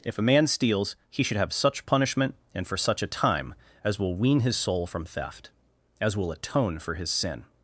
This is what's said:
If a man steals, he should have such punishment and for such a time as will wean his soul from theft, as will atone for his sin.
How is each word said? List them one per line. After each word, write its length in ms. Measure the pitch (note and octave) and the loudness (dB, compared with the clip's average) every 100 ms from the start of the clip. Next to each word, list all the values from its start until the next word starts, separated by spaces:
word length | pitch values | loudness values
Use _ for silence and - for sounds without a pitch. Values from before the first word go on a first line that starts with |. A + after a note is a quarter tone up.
If 140 | - - | -4 0
a 60 | |
man 240 | A2 C#3+ D3+ | 4 6 4
steals, 480 | - A#2+ G2 G2+ - _ | 2 2 2 0 -6 _
he 140 | - | -2
should 140 | C3 G#2 | 0 0
have 160 | F2 | 0
such 320 | - C#3+ - | 2 0 0
punishment 500 | - C3+ C3+ - C3 - _ | 0 2 2 2 -2 -4 _
and 140 | F#2 F#2 | -8 -4
for 100 | F#2 | -2
such 260 | - G#2+ | 0 0
a 40 | G2 | -4
time 460 | - B2+ D#2+ C2 - - - | 0 0 0 -4 -14 -20 -4
as 160 | G#2 G2 | -4 0
will 160 | F#2+ | -2
wean 260 | F2+ B2 C#3+ | 2 2 4
his 160 | A#2+ A2 | 2 0
soul 300 | - F2+ F2 | 0 -2 -2
from 200 | F2+ E2+ | -6 -6
theft, 440 | - C2 - - _ _ _ _ _ | -6 -8 -10 -20 _ _ _ _ _
as 160 | A2 G2+ | -2 0
will 160 | F2 | -4
atone 480 | D#2+ - C#3+ G#2+ D#2 | -6 -2 0 0 -2
for 140 | - | -6
his 160 | E2 E2 | -6 -4
sin. 360 | - F2 B1+ - _ | -2 -4 -6 -12 _